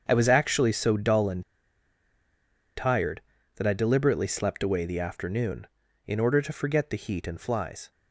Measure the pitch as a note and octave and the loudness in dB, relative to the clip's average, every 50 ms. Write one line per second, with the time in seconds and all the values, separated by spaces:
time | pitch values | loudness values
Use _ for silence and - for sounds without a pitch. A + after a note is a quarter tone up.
0 | _ - B2 A#2+ A#2 B2 B2 C#3 - - - - C3 A#2 A2 - - A#2 A2 G#2 | _ 4 4 4 6 6 6 4 4 0 0 2 2 2 2 2 0 0 0 2
1 | G#2 A#2 A2 G#2+ G#2 G2 F2+ F2+ F2+ _ _ _ _ _ _ _ _ _ _ _ | 2 2 4 4 4 0 -2 -4 -8 _ _ _ _ _ _ _ _ _ _ _
2 | _ _ _ _ _ _ _ _ _ _ _ _ _ _ _ - - B2+ B2+ A2 | _ _ _ _ _ _ _ _ _ _ _ _ _ _ _ -4 -2 0 0 0
3 | E2+ D#2 D#2+ - _ _ _ _ _ _ _ - G2 G#2+ G2+ F#2+ A2 A2+ B2+ C3+ | 0 -2 -4 -8 _ _ _ _ _ _ _ -2 -2 -2 0 2 2 2 2 4
4 | C3+ C#3+ A2+ D2+ G2 F#2 - - G#2+ G2+ - - - G2 G2 F2 E2+ E2+ F2+ F2 | 4 2 2 2 -2 -4 -4 -4 -4 -4 -2 -2 -2 0 0 0 -2 -2 -4 -4
5 | F2 F2 - - - F2 G2 A#2 B2 G#2 C#2+ A#1 G2+ _ _ _ _ _ _ _ | -4 -6 -6 -8 -8 -4 -2 -2 -2 -2 -4 -8 -12 _ _ _ _ _ _ _
6 | _ - A2 G#2+ A2+ B2 C#3 C#3+ C#3+ - D#3 - - C#3+ C#3+ D3+ C#3+ _ - A2 | _ -6 -2 0 2 2 2 2 0 -2 -6 -6 -4 0 0 -2 -2 _ -6 -8
7 | - - G2+ E2 - - E2 - - - A#2+ G#2+ F2+ - - - - - _ _ | -4 -6 -6 -4 -4 -6 -10 -8 -4 -4 -4 -2 -4 -6 -10 -16 -18 -20 _ _
8 | _ _ | _ _